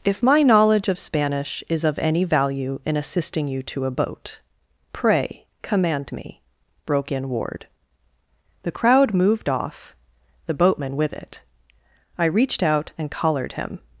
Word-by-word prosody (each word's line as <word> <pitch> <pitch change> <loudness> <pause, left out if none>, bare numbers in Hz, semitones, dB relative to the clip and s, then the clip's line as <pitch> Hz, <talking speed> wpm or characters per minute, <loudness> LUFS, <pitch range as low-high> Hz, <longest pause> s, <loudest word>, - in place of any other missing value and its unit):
"If 200 +3 -1
my 285 +5 +6
knowledge 215 -5 +6
of 185 -2 0
Spanish 145 -2 -2
is 165 -1 -1
of 155 -2 0
any 160 +3 +1
value 135 -5 0
in 155 -1 0
assisting 150 0 -1
you 135 -1 -4
to 135 0 -5
a 130 - -2
boat, 125 - -5 0.5
pray - - 0 0.2
command 170 - -1
me," - - -11 0.5
broke 140 -1 -1
in 135 -1 -3
Ward. 120 -3 -5 1.0
The 170 - -3
crowd 255 +4 +4
moved 195 +3 +2
off, 130 -2 -4 0.5
the 160 - -2
boatman 140 -5 +2
with 150 +1 -1
it. - - -13 0.7
I 170 - +2
reached 210 +6 +2
out 155 -2 +1
and 155 -2 -6
collared 155 -5 -1
him. - - -7
155 Hz, 150 wpm, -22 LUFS, 140-190 Hz, 1.0 s, my